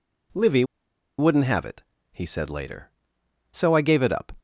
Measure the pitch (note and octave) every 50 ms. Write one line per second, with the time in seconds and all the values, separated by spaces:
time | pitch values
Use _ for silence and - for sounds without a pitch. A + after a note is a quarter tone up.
0 | _ _ _ _ _ _ _ F3+ A3+ G#3+ C#3+ B2+ B2 - _ _ _ _ _ _
1 | _ _ _ - C#3+ E3 D3 C#3+ C#3 B2+ A#2+ E2+ C2+ A1 - - _ _ _ _
2 | _ _ _ - F2+ E2 - - D2+ C#2+ D2 D2 C#2 B1+ G1+ G1+ - _ _ _
3 | _ _ _ _ _ _ _ _ _ _ - - - E3 D#3+ D#3 D3 D#3 D#3 C#3+
4 | C3 A2 F2 - - - - -